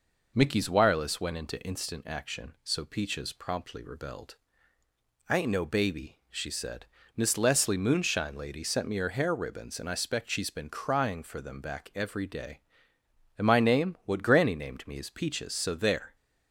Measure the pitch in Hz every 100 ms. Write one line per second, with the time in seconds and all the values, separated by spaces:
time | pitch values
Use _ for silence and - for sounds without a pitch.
0 | _ _ _ 113 139 107 92 92 110 82
1 | 76 - 87 85 80 - 92 92 - 80
2 | - 76 - - 55 - - - 73 -
3 | 101 - 69 - - 90 - 62 58 78
4 | 71 55 - - _ _ _ _ _ _
5 | _ _ - 170 139 98 80 104 104 80
6 | 73 _ _ - - - 62 60 - _
7 | - - 113 - 117 139 - 95 104 165
8 | 175 - 76 69 71 71 - 127 92 104
9 | 90 127 170 147 85 - 117 - 90 87
10 | - 117 - - 95 - 76 - - 139
11 | 123 85 80 78 69 67 73 71 - 98
12 | 104 101 92 78 73 76 _ _ _ _
13 | _ _ _ - 104 120 113 127 180 175
14 | - 98 101 147 147 80 69 64 - 69
15 | 69 - 170 - - - - 82 107 90
16 | - _ _ _ _